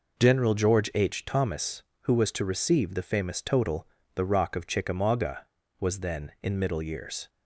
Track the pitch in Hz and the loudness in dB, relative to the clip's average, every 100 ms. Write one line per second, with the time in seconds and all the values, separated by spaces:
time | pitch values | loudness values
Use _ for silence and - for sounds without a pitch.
0 | _ _ 123 127 120 104 104 113 104 104 | _ _ 4 6 2 4 6 4 2 0
1 | 92 - - 135 123 78 - - _ _ | 0 -2 -4 -2 -2 -4 -8 -10 _ _
2 | - 120 107 - 98 92 - 170 92 95 | 0 2 2 0 -4 -2 2 2 2 -4
3 | - 104 90 - - 131 98 78 - _ | -2 -2 -2 -6 0 0 0 -4 -8 _
4 | _ - 92 98 90 90 - 104 - 90 | _ -4 0 2 0 -4 -4 -4 -2 -2
5 | 104 120 80 65 _ _ _ _ 95 92 | 0 0 -2 -6 _ _ _ _ -4 -2
6 | 90 78 73 _ - 98 92 80 80 73 | -6 -6 -8 _ -4 -2 0 -2 -4 -6
7 | 50 - - _ | -8 -12 -14 _